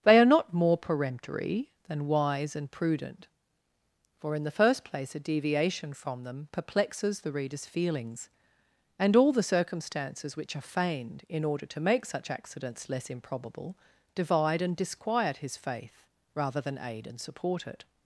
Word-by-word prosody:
They 215 Hz, +1 st, +12 dB
are 235 Hz, -, +12 dB
not 300 Hz, -, +7 dB
more 170 Hz, 0 st, +5 dB
peremptory, 160 Hz, -, -3 dB, 0.2 s
than 150 Hz, -4 st, -4 dB
wise 145 Hz, -1 st, +1 dB
and 145 Hz, -2 st, -6 dB
prudent. 160 Hz, -4 st, -2 dB, 0.9 s
For 150 Hz, 0 st, -4 dB
in 150 Hz, 0 st, -2 dB
the 150 Hz, +1 st, -5 dB
first 230 Hz, +5 st, +6 dB
place 135 Hz, -1 st, -7 dB
a 150 Hz, -, -6 dB
deviation 150 Hz, +1 st, 0 dB
from 130 Hz, -2 st, -8 dB
them 130 Hz, +4 st, -10 dB
perplexes 205 Hz, +3 st, -1 dB
the 155 Hz, -, -5 dB
reader's 145 Hz, 0 st, -5 dB
feelings, 145 Hz, -10 st, -3 dB, 0.7 s
and 200 Hz, +3 st, +5 dB
all 265 Hz, +5 st, +9 dB
the 225 Hz, -5 st, +3 dB
circumstances 160 Hz, -5 st, -2 dB
which 155 Hz, -, -6 dB
are 145 Hz, -, -6 dB
feigned 155 Hz, -3 st, -3 dB
in 155 Hz, -2 st, -3 dB
order 150 Hz, -2 st, -1 dB
to -, -, -10 dB
make 230 Hz, +9 st, +3 dB
such -, -, -6 dB
accidents 125 Hz, -3 st, -8 dB
less 130 Hz, -1 st, -5 dB
improbable, 130 Hz, +8 st, -9 dB, 0.4 s
divide 165 Hz, -2 st, +3 dB
and 180 Hz, -1 st, 0 dB
disquiet 195 Hz, -, 0 dB
his 140 Hz, -5 st, -7 dB
faith, -, -, -9 dB, 0.3 s
rather 145 Hz, -1 st, -1 dB
than 140 Hz, -1 st, -5 dB
aid 115 Hz, -3 st, -9 dB
and 120 Hz, -, -13 dB
support 175 Hz, +6 st, -4 dB
it. -, -, -12 dB
155 Hz, 160 wpm, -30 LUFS, 140-180 Hz, 0.9 s, They